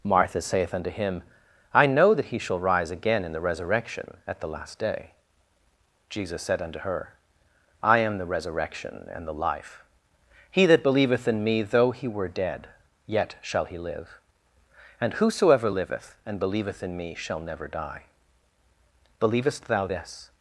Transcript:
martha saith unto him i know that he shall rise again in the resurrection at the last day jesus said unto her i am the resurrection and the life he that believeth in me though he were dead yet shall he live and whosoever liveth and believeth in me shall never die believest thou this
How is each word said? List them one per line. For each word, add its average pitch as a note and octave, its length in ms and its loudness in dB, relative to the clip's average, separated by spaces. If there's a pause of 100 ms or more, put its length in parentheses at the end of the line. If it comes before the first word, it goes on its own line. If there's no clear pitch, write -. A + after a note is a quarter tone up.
martha F#2 380 4
saith F#2 320 -2
unto F2+ 160 -4
him F#2 340 -4 (500)
i C3+ 120 6
know D3 280 6
that D3 120 0
he A#2+ 120 -6
shall F#2 220 -2
rise F2+ 320 2
again G2+ 320 0
in E2 80 -6
the D#2+ 80 -6
resurrection F2 760 -4 (100)
at - 140 -8
the - 60 -6
last D#2 300 -10
day - 340 -4 (960)
jesus F2 340 -8
said F2+ 180 -2
unto E2 180 -8
her F2+ 360 -6 (680)
i A2+ 140 8
am G#2+ 200 0
the F2+ 80 -6
resurrection D#2+ 880 -6
and E2 140 -10
the D#2 60 -8
life D2+ 500 -6 (680)
he F#3+ 160 4
that E3 160 8
believeth C3 460 4
in G#2+ 160 0
me A2 180 2
though B2 300 4
he B2+ 160 -8
were G2+ 220 -4
dead E2+ 380 -4 (380)
yet G#2 360 -2
shall E2+ 240 -2
he F2+ 120 -12
live E2 440 -10 (800)
and A#2 100 0
whosoever D3+ 580 4
liveth F#2 460 -4 (100)
and G#2 140 -6
believeth G2 460 -2
in F2+ 120 -6
me E2+ 200 -8
shall - 240 -6
never D#2+ 260 -10
die D2+ 380 -10 (1120)
believest A#2+ 480 0
thou G2 220 0
this - 420 -10 (120)